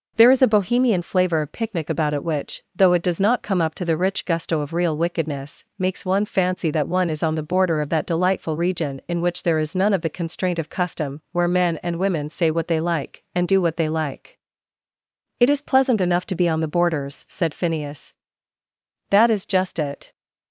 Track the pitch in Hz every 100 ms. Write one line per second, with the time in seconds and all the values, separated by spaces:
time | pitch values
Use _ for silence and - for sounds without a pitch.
0 | _ - 233 262 240 208 185 240 254 185
1 | - 185 180 165 151 - 226 170 156 156
2 | 151 147 165 151 - - _ - 190 175
3 | 180 170 196 240 - 185 160 - 165 160
4 | 190 - - 170 - 156 147 165 175 151
5 | 170 - 156 139 139 - _ - 185 -
6 | 185 190 208 - 180 180 165 151 147 180
7 | 175 156 160 156 156 185 185 156 151 160
8 | - 170 180 196 - 156 175 180 147 135
9 | - 175 175 175 175 160 156 180 202 196
10 | 160 - 165 - 180 170 156 - 180 -
11 | 143 143 _ 175 175 180 180 165 - 165
12 | 196 165 147 - 165 160 156 160 170 165
13 | - - _ 180 175 190 175 160 156 160
14 | 151 123 - _ _ _ _ _ _ _
15 | _ _ _ _ 247 285 - 262 269 220
16 | 180 180 - 170 170 160 160 175 175 156
17 | 139 - - - 165 - 170 160 147 147
18 | - _ _ _ _ _ _ _ _ _
19 | _ 202 233 208 - 185 185 - 143 -
20 | - _ _ _ _